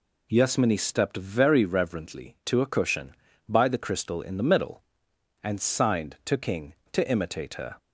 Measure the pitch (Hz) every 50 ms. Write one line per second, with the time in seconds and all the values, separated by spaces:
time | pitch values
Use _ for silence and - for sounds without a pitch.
0 | _ _ _ _ _ _ 107 117 131 131 - - 127 117 107 98 - - - -
1 | 104 - - 101 92 95 98 120 131 147 156 131 107 87 90 92 90 82 87 82
2 | 80 - - 67 64 65 - _ _ - - 120 139 131 - 110 90 - - 78
3 | 67 69 - _ _ _ _ _ _ - 107 113 123 135 123 117 - - 98 -
4 | - - 87 85 - - 95 95 110 151 190 - 76 - - - _ _ _ _
5 | _ _ _ _ _ _ _ _ - 104 107 98 - - - - 131 110 98 85
6 | 78 71 - _ _ - 143 131 - - 92 80 76 76 - _ _ _ - -
7 | 175 - 127 107 90 - - 85 73 65 - - 69 60 - - _ _